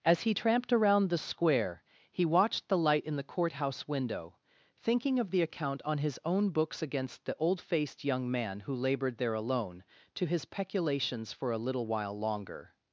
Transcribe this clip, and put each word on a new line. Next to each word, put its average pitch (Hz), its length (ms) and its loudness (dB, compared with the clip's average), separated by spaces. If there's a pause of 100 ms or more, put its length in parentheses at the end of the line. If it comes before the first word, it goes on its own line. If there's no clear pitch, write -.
As 175 180 6
he 220 120 0
tramped 233 400 2
around 202 380 6
the 170 80 2
square, 120 680 0 (260)
he - 160 0
watched 170 440 2
the 190 80 4
light 151 280 2
in 147 120 -2
the 139 60 -2
courthouse 147 640 -4
window, 110 480 -4 (400)
thinking 247 420 0
of 202 120 -2
the 175 120 2
account 139 420 -4
on 151 140 0
his 143 260 -2
own 190 260 0
books 156 300 -2
against 131 440 -4
the 131 120 -4
old 175 240 0
faced - 440 -4
young 127 260 0
man 107 300 -2
who 135 140 -6
labored 127 420 0
there 113 180 0
alone 107 480 -2 (320)
to 185 100 -2
his 160 200 -2
peculations 143 880 -4
for 127 180 -4
a 113 80 -2
little 120 280 -2
while 104 300 -2
longer. 101 580 -6 (180)